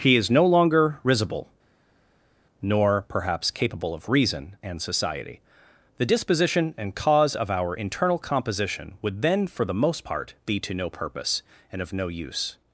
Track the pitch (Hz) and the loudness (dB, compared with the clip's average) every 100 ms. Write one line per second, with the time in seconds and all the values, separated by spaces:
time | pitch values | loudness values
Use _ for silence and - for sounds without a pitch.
0 | 139 123 101 127 180 175 170 160 156 147 | 6 4 6 4 6 6 6 4 2 0
1 | 127 123 101 73 - _ _ _ _ _ | 0 0 0 -4 -10 _ _ _ _ _
2 | _ _ _ _ _ _ 98 104 101 101 | _ _ _ _ _ _ 0 2 4 2
3 | - 98 90 85 - - 117 87 85 82 | 0 -4 -2 -2 -4 -2 -4 -2 -6 -6
4 | - 139 117 82 76 98 98 85 - 87 | 0 2 2 -2 -10 -14 -10 -8 -6 -4
5 | 92 73 50 - _ _ _ _ _ _ | -4 -6 -10 -16 _ _ _ _ _ _
6 | 123 226 - 160 170 175 160 - 101 - | 0 0 2 2 2 2 -2 -4 -8 -2
7 | - 151 151 - 101 92 90 87 101 - | 4 4 4 0 -2 -2 -2 -4 -6 -2
8 | 180 175 - 139 120 98 101 - 78 - | 0 0 0 -2 -2 -2 -4 -4 -12 -6
9 | 107 98 151 196 190 - 101 95 151 160 | -6 -2 0 0 -2 -2 -2 0 0 -2
10 | - 78 - - - 101 - 92 87 - | -6 -8 -8 -12 -4 -4 -4 -6 -6 -6
11 | 80 71 - - _ - _ 95 87 95 | -8 -6 -6 -6 _ -20 _ -8 -6 -4
12 | 90 85 71 - - - _ | -4 -6 -8 -8 -8 -10 _